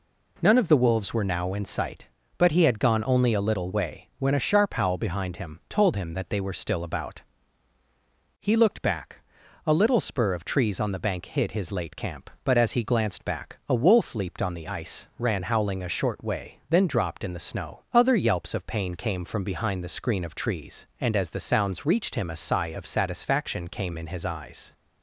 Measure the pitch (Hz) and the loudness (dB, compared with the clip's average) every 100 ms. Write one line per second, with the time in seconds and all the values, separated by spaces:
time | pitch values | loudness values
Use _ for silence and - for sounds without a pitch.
0 | _ _ _ - 175 240 180 135 120 113 | _ _ _ 0 4 4 6 4 6 2
1 | 101 113 98 87 90 101 101 - 82 - | 0 -2 0 0 -2 -2 -2 -2 -4 -6
2 | - _ _ _ 175 156 151 110 123 110 | -20 _ _ _ 2 6 2 4 2 2
3 | 120 127 123 107 101 104 90 101 82 - | 2 2 4 2 0 0 0 -2 -2 -8
4 | _ _ 135 135 - 208 208 - 98 90 | _ _ 0 0 2 2 2 0 0 0
5 | 107 90 92 85 80 78 _ - 202 101 | -2 -2 -4 -6 -10 -12 _ 2 2 2
6 | 82 85 95 104 98 90 - 90 85 85 | -4 -6 -4 -4 -2 -4 -2 -4 -2 -4
7 | 71 - _ _ _ _ _ _ _ _ | -6 -12 _ _ _ _ _ _ _ _
8 | _ _ _ _ - 220 220 - 104 82 | _ _ _ _ 0 4 4 4 -2 -2
9 | - - _ _ - - - 156 226 247 | -8 -20 _ _ -20 -6 0 4 4 2
10 | - - 107 87 - 147 113 95 104 95 | 0 0 0 0 0 2 2 0 -2 0
11 | 104 92 - - 107 107 85 98 82 - | -2 -4 -4 -2 -2 -2 -4 -4 -6 -6
12 | 98 76 - - - 120 117 127 110 117 | -6 -6 -14 -6 2 4 4 2 2 2
13 | 107 - - 80 - - - 117 147 226 | 2 -2 -4 -6 -8 -18 -2 4 6 6
14 | - 107 92 - 95 87 80 101 82 - | 4 -4 -4 -2 -4 -4 -8 -8 -4 -6
15 | - - 120 101 90 113 104 95 90 - | -6 -4 0 0 0 0 0 -2 -2 0
16 | 131 - 107 85 - - _ 170 190 120 | -2 -2 -4 -4 -6 -18 _ 2 4 2
17 | 90 - 92 87 - 101 85 90 _ 233 | 0 -4 -6 -4 -4 -4 -6 -12 _ 4
18 | 247 233 113 90 - 98 - 110 95 90 | 4 4 2 0 0 -4 -2 -2 -2 -2
19 | 113 92 87 107 95 90 113 95 87 - | -4 -4 -2 -4 -2 -2 -2 -2 -2 -2
20 | - 101 87 - - 85 67 - - _ | 0 -2 -2 -4 -4 -4 -6 -12 -12 _
21 | 123 107 90 - - 117 101 92 139 226 | 0 0 -2 -2 0 2 0 -2 0 0
22 | - - 87 82 - 104 85 82 - - | 0 -4 -4 -2 0 0 -2 -6 -2 -2
23 | 92 87 - 139 - 92 85 - 92 82 | 0 -2 0 -2 -2 -6 -6 -4 -4 -4
24 | 80 82 87 82 71 - - _ _ _ | -6 -4 -4 -6 -8 -10 -10 _ _ _